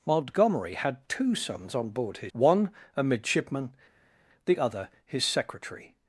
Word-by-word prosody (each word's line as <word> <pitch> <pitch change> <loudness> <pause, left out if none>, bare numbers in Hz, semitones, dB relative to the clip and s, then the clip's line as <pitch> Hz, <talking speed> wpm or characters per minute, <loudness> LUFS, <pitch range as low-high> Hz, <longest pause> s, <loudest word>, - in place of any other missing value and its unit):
Montgomery 160 - +2
had 135 -1 -3
two 255 -3 +1
sons 95 - -5
on 120 -3 -2
board 120 +3 -5
his - - -11
one 170 - +5 0.3
a 140 - +2
midshipman, 135 +1 0 0.7
the 180 0 +4
other 100 -5 -2 0.2
his - - 0
secretary. - - -3
135 Hz, 140 wpm, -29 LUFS, 120-175 Hz, 0.7 s, one